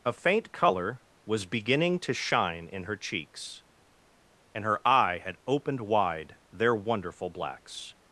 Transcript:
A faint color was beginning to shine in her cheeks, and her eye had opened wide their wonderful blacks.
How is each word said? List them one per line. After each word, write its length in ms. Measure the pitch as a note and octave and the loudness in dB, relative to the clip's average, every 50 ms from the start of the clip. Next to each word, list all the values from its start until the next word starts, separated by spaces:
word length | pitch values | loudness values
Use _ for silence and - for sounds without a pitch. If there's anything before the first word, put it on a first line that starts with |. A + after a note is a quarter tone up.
| _ | _
A 100 | B2+ | -2
faint 420 | A2+ - - F3 G3 A3+ G#3+ - - | -4 2 2 2 2 2 0 -4 -2
color 480 | - F3 F3 F#2+ F2+ F2 G#2 C3 - _ _ _ _ _ | 2 2 4 4 2 -2 -4 -6 -8 _ _ _ _ _
was 200 | G2+ A2 G#2+ G2 | -2 -2 -2 0
beginning 540 | F2+ A#2+ A#2 G#2 A#2 C3 D3 E3+ F3 F3+ F3 | -2 -4 -4 2 2 2 4 4 2 0 -2
to 140 | - - B2+ | -2 -4 -4
shine 560 | - - - C#3 A#2+ G2+ F2 E2+ E2+ E2 - | -4 -2 0 2 2 2 0 -2 -6 -12 -10
in 160 | - F#2+ F2+ | -10 -10 -6
her 120 | F#2+ G#2+ | -6 -8
cheeks, 680 | G2+ - - - F2 D2 - - - - - - - _ _ _ _ _ _ _ _ _ _ _ _ _ _ _ _ _ _ _ | -8 -6 -6 -6 -6 -8 -8 -14 -14 -14 -14 -14 -18 _ _ _ _ _ _ _ _ _ _ _ _ _ _ _ _ _ _ _
and 100 | A2 G#2 | -6 0
her 160 | G#2+ G#2 - _ | 0 0 2 _
eye 340 | A#2+ C3 B2+ A2 F2+ F2 E2+ - | 4 6 6 4 4 0 -4 -6
had 140 | F#2 F2+ _ _ - | -10 -12 _ _ -2
opened 320 | C3+ D3 - D3 C#3 B2 | -2 0 0 -4 -4 -4
wide 560 | A2 G2+ A2 G#2+ G2 F2 E2 D#2+ D#2 - - _ _ _ | -2 2 2 2 2 2 -2 -4 -10 -12 -18 _ _ _
their 240 | - F2+ A2+ A#2+ A#2+ | -2 2 2 2 2
wonderful 540 | G#2+ G2 A2 A#2 G#2+ F2+ F2 D#2+ - F#2+ F2 | 2 0 -2 -2 -2 -2 -8 -8 -8 -10 -8
blacks. 680 | E2+ F2+ E2 C#2+ C2 - _ - - - - - - _ _ _ | -6 -6 -8 -8 -8 -12 _ -16 -14 -14 -14 -14 -18 _ _ _